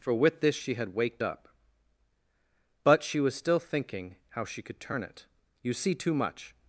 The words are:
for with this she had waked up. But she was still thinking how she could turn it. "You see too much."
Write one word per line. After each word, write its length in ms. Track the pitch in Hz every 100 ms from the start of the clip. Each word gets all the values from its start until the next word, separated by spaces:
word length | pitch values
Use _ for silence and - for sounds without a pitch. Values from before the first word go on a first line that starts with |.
for 120 | -
with 280 | 117 156 160
this 140 | 151
she 180 | 139 -
had 220 | 120 107
waked 280 | 95 120 -
up. 280 | 104 76 - _ _ _ _ _ _ _ _ _ _ _ _ _
But 220 | 143 151
she 160 | - 151
was 160 | 139 127
still 240 | 170 170
thinking 560 | - 151 - 98 90 92 _
how 160 | - 107
she 160 | -
could 180 | - 110
turn 240 | - 135
it. 220 | 92 - - _ _ _
"You 120 | 123
see 200 | 120 196
too 200 | 170 170
much." 420 | 151 101 - - _